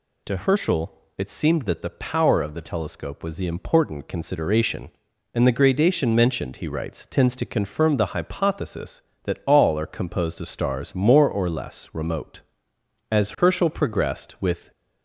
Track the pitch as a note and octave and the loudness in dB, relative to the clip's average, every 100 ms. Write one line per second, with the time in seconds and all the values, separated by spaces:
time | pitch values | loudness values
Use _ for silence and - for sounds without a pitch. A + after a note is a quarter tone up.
0 | _ _ - F#2+ - G3+ - E2 E2 _ | _ _ -6 -4 0 0 2 0 -2 _
1 | _ - G2 - D#3 E3 G#2 E2+ E2+ _ | _ -8 -8 0 2 2 0 -4 -6 _
2 | - D#3+ D#3 F#2+ D2+ D2+ - E2+ D#2 - | -6 0 2 2 0 -6 -6 -6 -6 -6
3 | C#2+ C#2+ E2 E2 F2+ E2+ - D#3+ A#2 D2+ | -10 -8 -8 -4 -4 -4 0 2 2 -6
4 | - F2 - E2 D#2+ A2+ A2 - B1+ _ | -8 -8 -6 -4 0 0 0 -6 -12 _
5 | _ _ _ A#2 B2 B2 C#3 B2+ E3 - | _ _ _ 2 2 4 2 4 0 2
6 | B2 A2+ A#2+ - B1+ - D#2+ C#2 G1+ - | 0 4 4 2 -6 -6 -6 -6 -8 -12
7 | - - B2+ - - G#2+ G2+ - D#3 C3+ | -4 2 2 0 -4 -2 -4 0 2 2
8 | G2 F2+ E2 - G3 - - - - - | 0 -2 -6 -2 -2 -2 -8 -8 -12 -14
9 | _ _ - F#2+ - D3 G2+ D2+ D#2+ - | _ _ -6 -4 4 4 4 2 -4 -4
10 | F2+ - E2 - E2 - D2+ C2+ C#2+ F#2 | -4 -2 -2 -4 -10 -4 -4 -2 -6 0
11 | G#2 C#3+ C#3+ G2+ F2+ D#2+ - - - E2+ | 6 6 6 2 -2 -2 -6 -12 -10 -6
12 | E2 D#2+ - - _ _ _ _ _ _ | -2 -4 -6 -16 _ _ _ _ _ _
13 | _ G#2+ G#2 - F3+ F3+ E3+ - C3 G2+ | _ 0 0 2 2 4 -2 0 -2 0
14 | D2 - - - F#2+ E2+ - _ _ _ | -2 -4 -12 -4 -2 -2 -8 _ _ _